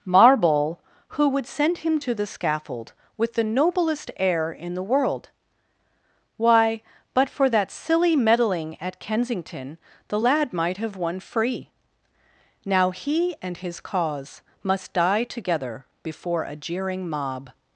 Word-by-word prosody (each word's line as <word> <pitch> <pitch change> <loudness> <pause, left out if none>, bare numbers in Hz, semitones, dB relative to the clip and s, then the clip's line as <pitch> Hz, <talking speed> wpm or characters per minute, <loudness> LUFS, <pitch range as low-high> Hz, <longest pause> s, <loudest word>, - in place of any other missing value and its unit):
Marble, 175 - +6 0.3
who 295 -1 +3
would 275 -1 -1
send 310 +7 0
him 320 -1 +1
to 265 -5 -2
the 205 -2 -2
scaffold 150 - -4 0.2
with 230 +1 0
the 230 - +2
noblest 310 +7 +1
air 165 -4 +1
in 175 +2 -8
the 185 +1 -4
world! 265 +6 0 1.1
Why, 225 -1 +5 0.3
but 265 +1 +4
for 270 -1 +2
that 215 -5 +2
silly 330 0 +2
meddling 220 - +2
at 180 +2 -7
Kensington, 205 - -4 0.3
the 210 - -1
lad 255 +4 +2
might 175 +2 -1
have 215 -2 -5
won 175 +1 -3
free. 230 +5 -2 0.9
Now 185 -2 +3
he 305 - -1
and 180 -1 -6
his 175 -1 -8
cause 150 -7 -4 0.2
must 190 -1 -2
die 190 +6 +3
together 155 - -4 0.2
before 165 +1 -3
a 145 - -8
jeering 185 +3 -4
mob. 135 -4 -5
190 Hz, 140 wpm, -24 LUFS, 170-245 Hz, 1.1 s, Marble